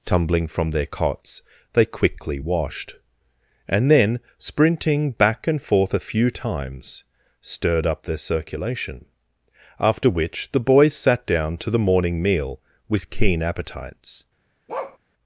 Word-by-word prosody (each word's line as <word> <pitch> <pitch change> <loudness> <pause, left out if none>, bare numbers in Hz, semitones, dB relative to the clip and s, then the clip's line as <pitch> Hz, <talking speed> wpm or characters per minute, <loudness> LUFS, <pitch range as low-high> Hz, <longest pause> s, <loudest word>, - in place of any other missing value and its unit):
Tumbling 85 -1 +1
from 80 0 -2
their 75 -2 -1
cots, - - -2 0.3
they - - +6
quickly 70 -2 -2
washed; 80 -1 -4 0.7
and 110 - +2
then 120 -6 +6 0.2
sprinting 150 -1 +2
back 110 0 +2
and 155 -3 +1
forth 95 -5 +2
a - - +2
few 120 +3 0
times, 70 - -6 0.4
stirred 85 -1 0
up 80 -2 -2
their - - -3
circulation, 80 - -4 0.7
after - - +3
which - - -3
the 135 - +2
boys 140 +5 +6
sat 125 -4 +3
down 80 0 0
to 110 - -5
the 115 - +2
morning 90 -4 +2
meal 95 -6 0 0.3
with 100 -6 -2
keen 95 -7 0
appetites. 85 +1 -7
95 Hz, 130 wpm, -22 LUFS, 80-120 Hz, 0.7 s, they